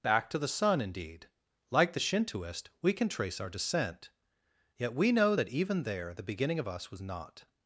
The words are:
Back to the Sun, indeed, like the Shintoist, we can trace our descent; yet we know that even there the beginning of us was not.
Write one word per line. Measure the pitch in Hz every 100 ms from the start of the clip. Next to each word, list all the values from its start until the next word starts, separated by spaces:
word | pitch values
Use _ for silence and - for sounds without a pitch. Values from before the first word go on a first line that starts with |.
Back | 113 110 -
to | 151
the | 143
Sun, | - 208 175
indeed, | 101 92 80 82 - _ _ _ _
like | 131 175
the | -
Shintoist, | - 196 220 101 85 - - _
we | 175
can | 202 226
trace | - 95 -
our | 95
descent; | 92 - 170 104 - - _ _ _ _ _ _
yet | _ 120
we | 123 220
know | 233 208
that | 202 95
even | 127 185 190
there | 110 95 85
the | 87
beginning | 95 101 139 165
of | 107
us | 90 -
was | 98
not. | 95 87 76 - - _